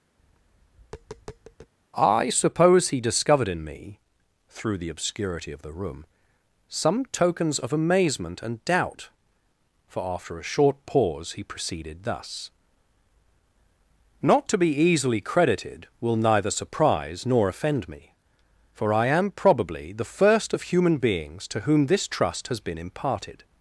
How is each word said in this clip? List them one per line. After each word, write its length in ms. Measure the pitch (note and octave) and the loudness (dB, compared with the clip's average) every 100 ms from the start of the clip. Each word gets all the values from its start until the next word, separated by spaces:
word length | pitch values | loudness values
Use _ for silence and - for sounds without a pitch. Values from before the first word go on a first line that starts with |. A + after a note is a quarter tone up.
| _ _ _ _ _ _ _ _ - - _ - - - - _ - _ _ - | _ _ _ _ _ _ _ _ -20 -20 _ -18 -18 -20 -20 _ -20 _ _ 0
"I 320 | E3 A3 B3+ | 2 2 0
SUPPOSE 600 | - E3+ - F3+ F3+ F3 | 0 0 4 6 6 2
he 100 | C3 | -2
discovered 480 | A2+ - - D3 G#2+ | -2 -2 2 2 2
in 160 | E2+ | -4
me, 360 | D#2 C#2+ E2 G#2 _ _ _ _ _ | -8 -12 -16 -20 _ _ _ _ _
through 300 | - A2+ G2 | -8 -4 -4
the 100 | E2+ | -6
obscurity 640 | - - - G2 E2 - | -6 -8 -4 -6 -6 -10
of 100 | D2 | -14
the 100 | D2+ | -14
room, 340 | D#2+ F#2+ C#2 E2 _ _ _ _ _ _ | -10 -10 -10 -18 _ _ _ _ _ _
some 380 | - D#3+ G#3+ | -2 0 0
tokens 540 | C4+ - F3+ E3+ E3 C#3 | -4 0 0 2 -2 -2
of 140 | B2+ | -2
amazement 680 | E3 D#3+ F#3+ F3 A#2 E2+ F2 | 0 2 2 2 0 -8 -8
and 200 | A2+ A#2 | -8 -6
doubt, 460 | - F3 C#3 - - _ _ _ _ _ _ _ _ | -2 -2 -2 -8 -20 _ _ _ _ _ _ _ _
for 160 | - | -6
after 340 | F#2 F2+ - E2 | -4 -6 -8 -12
a 120 | - | -6
short 360 | - C#3+ C#3 - | 2 2 2 0
pause 460 | C#3+ G2 C#2+ E2+ | 2 2 -2 -10
he 120 | - | -12
proceeded 580 | - - - E2+ D#2 D#2+ | -12 -10 -10 -8 -12 -10
thus: 480 | A2 E2+ - - - _ _ _ _ _ _ _ _ _ _ _ _ _ _ _ _ _ | -8 -8 -10 -14 -14 _ _ _ _ _ _ _ _ _ _ _ _ _ _ _ _ _
"'Not 280 | D3+ C4 - | 4 4 2
to 80 | G#3 | 2
be 180 | E3+ | 2
easily 460 | C#3 E3+ D#3+ B2+ A2 | 4 4 4 2 0
credited 680 | - F3 D#3+ F#2+ - D2+ - _ | 0 2 4 2 -4 -16 -20 _
will 160 | A#2 A2+ | 0 2
neither 340 | A2 G#2+ G2 | 4 4 2
surprise 720 | - G2 - D3+ F2 C#2+ F2+ | -4 -8 2 2 2 -4 -8
nor 220 | A#2 B2+ F#2+ | 0 2 2
offend 400 | - D3+ C#3+ F#2 | 0 -2 -2 -4
me, 240 | C#2+ - _ _ _ _ _ _ | -14 -18 _ _ _ _ _ _
for 220 | - G#2+ | -4 0
I 140 | G#2+ A#2+ | 2 2
am 220 | D#3 G3+ | 2 0
probably 640 | - G3 C#3+ F#2+ D2+ D2+ | 0 2 2 0 -6 -10
the 140 | G#2+ - | -10 -10
first 480 | - G3+ A3 - | 4 4 4 0
of 80 | - | -6
human 340 | - F3 F3 D3+ | 0 2 4 2
beings 500 | A#2+ F2+ D2 E2+ - | 2 0 -4 -12 -8
to 140 | A#2 | -6
whom 260 | C3+ D3+ C#3 | 2 2 4
this 200 | G3 - | 0 0
trust 400 | - F#2+ - - | -2 -2 -2 -6
has 140 | A#2+ | -6
been 160 | - E2 | -6 -8
imparted. 680 | F2 - C#3+ G#2+ - C#2 - _ | -10 -6 -4 -4 -6 -18 -20 _